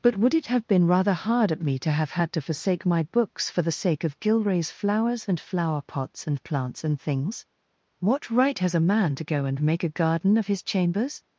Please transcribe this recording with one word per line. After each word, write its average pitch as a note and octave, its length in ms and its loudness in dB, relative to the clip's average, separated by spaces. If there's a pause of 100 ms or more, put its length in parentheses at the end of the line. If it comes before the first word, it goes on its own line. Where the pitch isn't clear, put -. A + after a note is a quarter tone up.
But A#3+ 140 4
would A3+ 160 4
it D#4+ 140 0
have B3 200 -2
been F3+ 200 4
rather F#3 260 4
hard A3 380 0
at D#3 100 -2
me C#3 180 0
to D#3 120 0
have D3+ 200 0
had E3+ 220 -2
to D#3+ 80 -2
forsake F3+ 460 -2
my E3+ 160 2
books - 480 -2
for F3 120 0
the D#3+ 80 0
sake E3 360 -2
of D3 140 -4
Gilray's G3+ 500 0
flowers A3 580 -2
and F3+ 100 0
flower E3 440 -2
pots - 440 -6
and D3 160 -2
plants C3 440 -4
and D3+ 120 0
things? C#3+ 480 -4 (540)
What A3+ 300 0
right B3+ 300 2
has F3+ 140 0
a E3 60 2
man F3+ 360 2
to D3+ 100 -8
go D3 180 -2
and C3+ 180 -2
make D#3 220 0
a D#3 60 -2
garden E3 480 2
of G#3+ 100 -2
his G3 140 -2
chambers? G3 600 -2 (160)